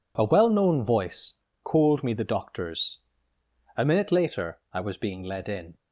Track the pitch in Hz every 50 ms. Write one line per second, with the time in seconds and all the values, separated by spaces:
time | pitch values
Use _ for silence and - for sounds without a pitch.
0 | _ _ _ - 110 104 160 190 226 233 214 202 196 185 165 139 110 107 117 104
1 | 92 87 - - - - - _ _ _ _ _ _ - - 156 151 151 151 143
2 | - 123 113 104 107 - 113 98 - - - - 90 82 82 - - - - _
3 | _ _ _ _ _ _ _ _ _ _ _ _ _ _ _ - 123 143 160 196
4 | 202 202 180 180 175 147 - 101 87 82 - _ _ _ - 92 90 104 95 -
5 | - 104 92 92 92 92 98 95 92 107 101 92 82 82 82 _ _ _